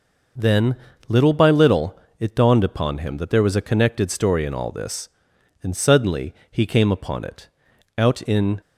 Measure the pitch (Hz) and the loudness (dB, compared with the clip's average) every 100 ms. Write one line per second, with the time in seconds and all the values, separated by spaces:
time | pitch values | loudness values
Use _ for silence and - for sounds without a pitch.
0 | _ _ _ 127 110 104 117 123 - _ | _ _ _ -4 0 2 0 -4 -10 _
1 | - 117 147 151 156 151 151 90 82 - | -2 2 2 4 4 6 4 4 -2 -10
2 | _ _ 113 - 120 123 95 - 78 71 | _ _ -6 2 4 4 0 -2 -6 -6
3 | 78 71 82 113 104 98 - 107 113 - | -8 -8 -2 0 2 -2 -2 0 0 0
4 | 95 - 104 85 73 65 60 55 52 - | -6 -2 -2 0 -2 -6 -8 -8 -10 -12
5 | - _ _ _ _ _ 95 87 - 143 | -14 _ _ _ _ _ -10 -4 2 2
6 | 107 76 71 _ _ - 107 117 104 92 | 2 -4 -8 _ _ -4 0 2 2 -2
7 | - 64 50 - - _ _ _ _ - | -6 -10 -10 -16 -20 _ _ _ _ -2
8 | 117 127 - 104 101 104 _ | -2 -2 -2 -2 0 -4 _